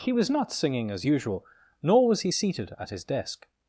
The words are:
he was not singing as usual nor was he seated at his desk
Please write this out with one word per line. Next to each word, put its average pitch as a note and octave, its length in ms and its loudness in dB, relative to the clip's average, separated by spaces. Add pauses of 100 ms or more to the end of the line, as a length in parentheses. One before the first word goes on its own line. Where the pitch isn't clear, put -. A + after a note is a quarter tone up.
he B3+ 100 -2
was A#3+ 200 2
not C#4+ 200 0
singing B2+ 380 0
as G2 160 -6
usual B2 400 0 (380)
nor A#3 240 6
was A3 140 2
he B2 100 0
seated C#3+ 500 -2
at F2+ 100 -10
his F#2 140 -8
desk - 420 -6 (220)